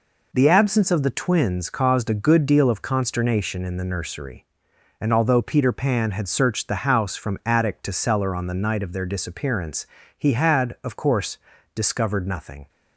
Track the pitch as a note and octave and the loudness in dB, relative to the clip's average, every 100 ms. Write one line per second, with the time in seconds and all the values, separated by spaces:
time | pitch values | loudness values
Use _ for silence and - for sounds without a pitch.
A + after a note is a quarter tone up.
0 | _ _ _ B2+ C#3 F#3 G#3 G#3+ G3 E3 | _ _ _ 4 6 6 6 2 2 2
1 | C3+ - - F3+ A2 F2+ F2 - C3 B2+ | 0 -2 0 2 2 0 -4 0 2 2
2 | A2+ G#2+ D3+ E3 C#3 D3 C3+ A2 - C3 | 0 0 4 4 6 4 4 0 -2 -2
3 | B2 - A#2 A2 - F#2 F#2 F2+ F#2 F2+ | -2 0 0 0 -2 -4 -4 -4 -4 -4
4 | D#2+ - C2+ B1 _ _ _ _ _ _ | -6 -10 -12 -14 _ _ _ _ _ _
5 | A2 A2+ A2+ B2 - D3+ B2+ A2+ C3+ A#2+ | 0 2 4 2 4 2 2 0 0 0
6 | A2+ G2+ G2 - B2+ A2 - G2 C3+ B2 | 0 -4 -4 0 0 0 -6 -4 0 0
7 | G2+ - G#2+ G2 - A#2 A2+ - - F2+ | 0 -6 -6 -4 0 0 0 -4 -8 -4
8 | B2+ G#2+ F#2+ F2+ F2+ F#2 G#2+ A2 F2 F#2+ | 0 0 0 -2 -4 -2 -2 -2 -4 -4
9 | F#2 F#2+ - - C#3 G#2+ D#2+ - - - | -4 -4 -6 -6 -2 -2 -4 -8 -14 -20
10 | - _ D3 A#2+ D#3+ D3 B2 - B2+ - | -20 _ 0 2 2 2 -2 -6 -10 -4
11 | D3 A2 - - _ _ _ - G#2+ - | 0 0 -2 -12 _ _ _ -6 -4 -2
12 | A2 G2+ F#2+ F2 - C#2+ C#2+ _ _ | -2 -2 -2 -6 -8 -16 -18 _ _